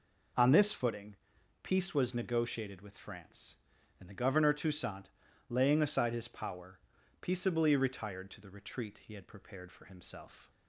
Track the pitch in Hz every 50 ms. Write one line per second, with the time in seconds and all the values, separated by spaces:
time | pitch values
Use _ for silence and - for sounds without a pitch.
0 | _ _ _ _ _ _ _ - 123 123 135 185 202 - - - - 117 101 104
1 | 101 107 101 _ _ _ _ _ _ _ _ _ - - 185 190 180 - - 143
2 | 127 113 - 120 110 104 120 120 120 117 - 117 107 98 98 90 98 101 - -
3 | - - 95 87 82 - - - - - - _ _ _ _ _ _ _ _ _
4 | 92 87 87 - 120 131 131 156 156 147 147 - - 156 143 - - 110 95 98
5 | 98 - _ _ _ _ _ _ _ _ 120 123 131 139 151 156 156 143 - 135
6 | 120 117 117 117 - - - - 110 104 92 90 87 92 95 _ _ _ _ _
7 | _ _ _ _ - - 180 180 - 190 165 160 160 151 147 135 135 127 - -
8 | - 104 95 92 95 95 - - 92 98 92 101 - - - - 117 104 - -
9 | - - 107 101 92 - - 98 - - 104 92 90 90 - - - - 98 90
10 | 87 - - 85 78 - - - - - _ _ _